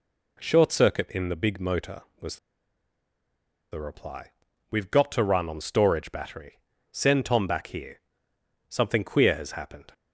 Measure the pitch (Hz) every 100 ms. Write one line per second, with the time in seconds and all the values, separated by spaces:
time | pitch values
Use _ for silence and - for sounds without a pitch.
0 | _ _ _ _ - 165 156 - 117 -
1 | 95 95 90 85 107 92 92 90 - 92
2 | - _ 80 - _ _ _ _ _ _
3 | _ _ _ _ _ _ _ 80 76 -
4 | 76 69 67 _ _ _ _ 110 95 139
5 | 139 - 101 92 82 78 - 113 104 80
6 | - 78 - - 73 _ _ _ _ -
7 | 139 139 127 120 92 82 - 85 67 -
8 | _ _ _ _ _ _ _ - 120 113
9 | 101 147 113 76 73 - 76 73 - _
10 | _